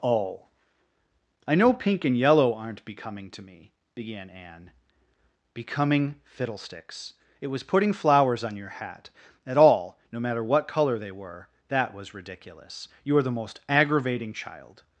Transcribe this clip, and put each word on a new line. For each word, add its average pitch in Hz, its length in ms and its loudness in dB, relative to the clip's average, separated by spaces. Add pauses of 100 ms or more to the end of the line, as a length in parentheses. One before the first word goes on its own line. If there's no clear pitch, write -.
"Oh. 104 440 -2 (1000)
I 147 80 2
know 233 180 6
pink 196 320 -2
and 127 120 2
yellow 131 360 6
aren't 110 320 -10
becoming 101 460 -12
to - 100 -16
me," 92 300 -20 (220)
began 107 360 -10
Anne. 87 420 -18 (840)
"Becoming 143 640 0 (100)
fiddlesticks! - 880 -10 (260)
It 143 80 -10
was 135 160 -6
putting 202 300 2
flowers 143 500 4
on 107 120 -6
your 101 140 -12
hat 90 400 -14 (360)
at 131 120 0
all, 110 420 6 (120)
no 117 80 -10
matter 117 240 -2
what 143 240 0
color 143 300 0
they 101 140 -10
were, 92 360 -14 (220)
that 127 240 -2
was 101 200 -14
ridiculous. 90 720 -16 (160)
You 143 140 2
are 143 60 4
the 127 80 -2
most 113 360 -8
aggravating 131 680 2
child!" 73 500 -16 (160)